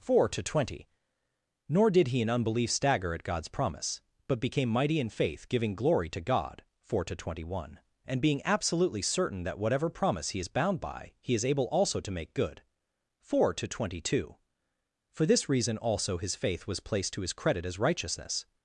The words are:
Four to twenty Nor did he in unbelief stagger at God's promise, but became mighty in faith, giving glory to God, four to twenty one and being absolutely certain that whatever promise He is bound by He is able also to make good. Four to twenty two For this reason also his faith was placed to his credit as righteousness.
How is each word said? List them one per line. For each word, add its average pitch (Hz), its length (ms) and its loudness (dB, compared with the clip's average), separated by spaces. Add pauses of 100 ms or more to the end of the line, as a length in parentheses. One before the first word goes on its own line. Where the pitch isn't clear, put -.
Four 208 280 6
to - 120 -4
twenty 107 460 -2 (800)
Nor 208 220 6
did 175 160 6
he 123 160 2
in 107 60 2
unbelief 117 420 2
stagger 98 420 2
at 82 80 -6
God's 85 260 -4
promise, - 540 -4 (260)
but 127 120 0
became 127 280 0
mighty 143 320 2
in 113 120 -2
faith, - 360 -2
giving 113 280 0
glory 113 340 2
to 95 100 -6
God, 87 440 -2 (180)
four 95 240 0
to 90 100 -6
twenty 85 420 -6
one - 220 -10 (280)
and 131 160 -2
being 147 200 2
absolutely 175 600 0
certain 123 400 -2
that 87 160 -4
whatever 135 320 0
promise 113 400 -2
He 95 100 -4
is 85 80 -4
bound 165 340 -2
by - 420 -10
He 127 120 0
is 110 120 0
able 139 220 2
also 180 320 2
to 95 100 -8
make 85 240 -6
good. 85 280 -2 (600)
Four 160 320 2
to - 120 -4
twenty 92 460 -4
two 104 240 -2 (760)
For - 160 0
this 233 220 4
reason 117 300 2
also 104 400 -2
his 92 180 -4
faith 92 320 -2
was 95 100 -4
placed - 360 -4
to 101 80 -6
his 87 100 -4
credit 104 320 -2
as 90 140 -6
righteousness. - 680 -4 (180)